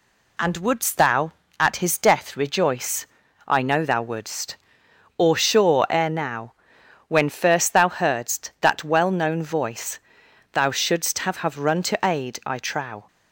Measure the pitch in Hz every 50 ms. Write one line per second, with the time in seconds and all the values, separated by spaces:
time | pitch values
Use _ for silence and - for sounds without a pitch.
0 | _ _ _ _ _ _ _ - 170 175 170 170 175 233 262 233 - - - -
1 | 156 135 120 131 156 165 _ _ _ _ _ - 160 - - - 180 175 - -
2 | - 220 165 - - - - 127 143 139 - 190 180 147 127 123 - - - -
3 | - _ _ _ _ _ _ _ - - 143 135 127 131 139 156 160 143 127 117
4 | 117 117 117 110 107 - - - - - - _ _ _ _ _ _ _ _ _
5 | _ _ _ - 180 165 160 - - - - 220 202 175 147 131 113 - - 165
6 | 165 160 160 160 147 127 117 113 113 113 _ _ _ _ _ _ _ - - _
7 | _ _ 160 156 147 143 - - - 175 170 170 - - - 190 175 180 - -
8 | 180 156 131 117 120 - - - - - _ _ - 160 - - - 151 160 160
9 | 170 190 190 175 160 156 160 165 160 151 165 156 131 113 117 - - - - -
10 | _ _ _ _ _ _ _ _ _ _ _ 151 139 139 131 - - - 170 170
11 | - - - - - 185 185 - - 165 143 147 143 151 160 175 180 - 214 -
12 | - 190 170 147 131 123 117 - _ - 131 120 - - - 151 135 123 110 104
13 | - _ _ _ _ _